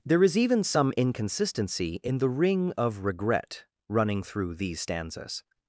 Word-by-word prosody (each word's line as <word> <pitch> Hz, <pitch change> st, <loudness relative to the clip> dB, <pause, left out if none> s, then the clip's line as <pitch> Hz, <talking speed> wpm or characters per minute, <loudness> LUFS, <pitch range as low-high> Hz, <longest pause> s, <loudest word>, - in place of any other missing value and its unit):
There 170 Hz, +4 st, +5 dB
is 195 Hz, -1 st, +6 dB
even 240 Hz, -1 st, +4 dB
some 145 Hz, -6 st, +3 dB
inconsistency 110 Hz, -, -1 dB
in 130 Hz, +2 st, -2 dB
the 135 Hz, 0 st, +2 dB
ring 180 Hz, +6 st, +2 dB
of 110 Hz, -5 st, -2 dB
regret 100 Hz, -4 st, -2 dB, 0.2 s
running 105 Hz, -2 st, +1 dB
through 90 Hz, -2 st, -5 dB
these 85 Hz, -2 st, -5 dB
stanzas. 80 Hz, -2 st, -6 dB
120 Hz, 150 wpm, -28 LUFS, -, 0.2 s, is